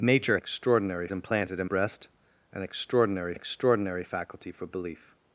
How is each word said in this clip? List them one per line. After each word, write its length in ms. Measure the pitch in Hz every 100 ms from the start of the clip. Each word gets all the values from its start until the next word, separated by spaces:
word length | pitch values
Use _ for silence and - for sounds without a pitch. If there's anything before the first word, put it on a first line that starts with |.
Nature 380 | 117 131 131
extraordinary 720 | 98 - - 127 117 98 90 87
implanted 480 | 98 - 107 92 92
in 80 |
breast 420 | 92 98 104 - - _ _ _ _
an 100 | 101
extraordinary 720 | 95 - - 123 110 95 87
extraordinary 720 | 87 - - 127 113 98 90
faculty 500 | 90 92 87 - -
for 140 | - 90
belief. 500 | 92 87 80 - _ _